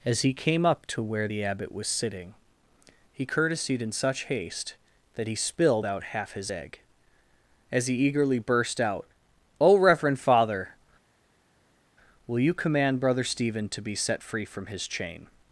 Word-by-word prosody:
As 120 -2 +2
he 135 -1 +3
came 160 +5 +1
up 165 -4 +3
to 115 - -4
where 110 -1 -2
the 105 0 -4
Abbot 100 0 -5
was 105 +2 -6
sitting, 95 -4 -3 0.8
he 135 - -6
courtesied 155 -4 0
in 110 - -5
such 135 +5 -1
haste - - -5 0.4
that 115 - -4
he 110 - -4
spilled 110 0 +2
out 100 -2 -4
half - - -5
his 100 -1 -7
egg - - -9 0.9
as 125 0 +1
he 130 - +1
eagerly 140 -1 +2
burst 120 +2 0
out: - - -1 0.5
"O 195 +3 +9
reverend 160 -8 +5
Father! 115 -7 +3 1.6
will 120 0 -2
you 155 +8 +3
command 145 -6 +1
Brother 130 -1 +2
Stephen 110 -4 -2
to - - -6
be 105 0 -7
set 100 - -1
free - - -5
from - - -12
his - - -6
chain?" - - -7
125 Hz, 160 wpm, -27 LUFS, 110-140 Hz, 1.6 s, O